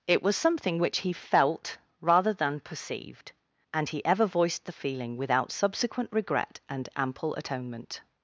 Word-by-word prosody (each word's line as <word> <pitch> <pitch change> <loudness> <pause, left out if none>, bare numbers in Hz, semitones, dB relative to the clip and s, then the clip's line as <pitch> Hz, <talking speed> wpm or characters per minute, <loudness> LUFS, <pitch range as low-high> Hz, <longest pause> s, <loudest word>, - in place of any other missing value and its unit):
It 175 - +5
was 200 +2 +3
something 315 - +2
which 175 - +2
he 185 -2 -2
felt - - +2 0.2
rather 175 +6 +5
than 145 -6 -1
perceived, 60 - -9 0.4
and 155 -2 0
he 150 -2 -4
ever 190 +6 +5
voiced 175 -3 +1
the 180 - -7
feeling 125 -6 -5
without 130 -1 +1
subsequent 230 +4 0
regret 215 -2 -1
and 135 -2 -6
ample 135 +3 -2
atonement. 125 -3 -7
165 Hz, 155 wpm, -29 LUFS, 135-195 Hz, 0.4 s, It